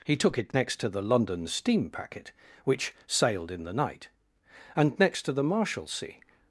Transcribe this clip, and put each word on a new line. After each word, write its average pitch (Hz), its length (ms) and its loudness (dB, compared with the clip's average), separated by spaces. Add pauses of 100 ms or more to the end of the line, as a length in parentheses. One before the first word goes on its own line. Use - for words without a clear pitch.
He 147 120 2
took 180 200 2
it 117 160 -4
next 131 260 0
to 117 100 -2
the 98 120 -2
London 98 460 2
Steam 165 420 0
Packet, - 420 -12 (320)
which - 300 -2 (120)
sailed 90 460 0
in 87 120 -8
the 85 100 -8
night; - 360 -4 (680)
and 151 240 4
next 190 240 4
to 147 100 -2
the 139 100 0
Marshalsea. - 720 -2 (340)